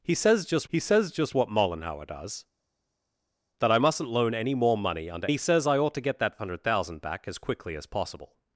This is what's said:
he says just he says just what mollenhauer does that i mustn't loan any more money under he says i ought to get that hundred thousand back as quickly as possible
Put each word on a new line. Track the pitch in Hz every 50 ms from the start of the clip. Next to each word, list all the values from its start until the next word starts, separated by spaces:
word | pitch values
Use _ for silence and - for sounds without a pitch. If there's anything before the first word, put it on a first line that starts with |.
| _
he | - 170
says | - - 214 226 214 170
just | - 170 151 -
he | - - 165
says | - - 202 214 220 165
just | - - 156 - -
what | 131 120 107
mollenhauer | 107 107 101 90 85 80 80 82 78 73 76
does | - 76 71 78 101 - - - _ _ _ _ _ _ _ _ _ _ _ _ _ _ _ _ _ _ _ _ _ _ _
that | - 113
i | 110 117
mustn't | 135 156 156 - 160 123
loan | 117 120 120 113 113
any | 113 113 131 139
more | 127 120 120 113
money | 104 101 92 82 80 80 87
under | 85 85 - 107
he | 147
says | 135 - - 170 165 135
i | 147 143
ought | 139 147 151 -
to | 139
get | 123 139 131 -
that | 113 104 - -
hundred | 110 92 87 85
thousand | _ 113 113 101 87 87 82 76
back | - 76 82 95 -
as | - 90 -
quickly | - - 123 - - 90 80
as | 76 -
possible | _ - 104 90 - - 71 67 _ _ _ _ _ _